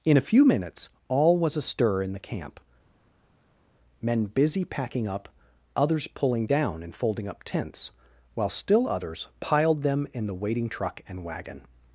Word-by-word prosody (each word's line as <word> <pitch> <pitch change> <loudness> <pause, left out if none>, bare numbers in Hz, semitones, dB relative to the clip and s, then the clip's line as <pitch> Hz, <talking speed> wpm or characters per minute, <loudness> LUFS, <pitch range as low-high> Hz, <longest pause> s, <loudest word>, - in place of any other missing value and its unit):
In 155 -2 +5
a - - +5
few 260 - +6
minutes 90 - +2 0.2
all 155 +7 +4
was 165 -3 +4
astir 115 -9 +3
in 95 0 -5
the 95 - -9
camp, - - -11 1.4
men 115 -1 0
busy 150 - +3
packing 125 -6 -5
up, 100 0 -7 0.5
others 150 +1 +1
pulling 120 -5 -2
down 140 - -1
and 85 0 -13
folding 110 -3 -3
up - - -12
tents, - - 0 0.4
while - - -2
still 225 +5 +4
others 80 - -2
piled 150 0 +2
them 145 0 -1
in 115 -4 -5
the 100 - -5
waiting 110 +5 -3
truck 95 -4 -6
and 90 -2 -11
wagon. 80 -5 -11
120 Hz, 160 wpm, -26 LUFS, 100-150 Hz, 1.4 s, few